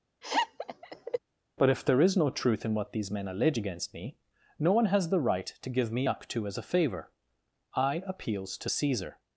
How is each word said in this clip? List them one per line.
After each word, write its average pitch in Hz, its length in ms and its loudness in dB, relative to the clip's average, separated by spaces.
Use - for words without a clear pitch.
But 135 100 6
if 131 160 0
there 135 160 6
is 190 160 4
no 147 140 4
truth - 340 0
in 110 80 0
what 107 200 -2
these 101 180 -4
men 98 160 -4
allege 117 320 0
against 95 360 -6
me, 101 220 -10
no 160 120 2
one 226 140 4
has 180 240 2
the 185 100 2
right 98 280 0
to 131 80 -8
give 117 220 0
me 127 160 0
up 117 240 -2
to 110 180 -2
as 101 100 -6
a 110 60 -4
favour. 123 480 0
I 139 300 0
appeals 101 540 -4
to - 100 -6
Caesar." 107 520 -2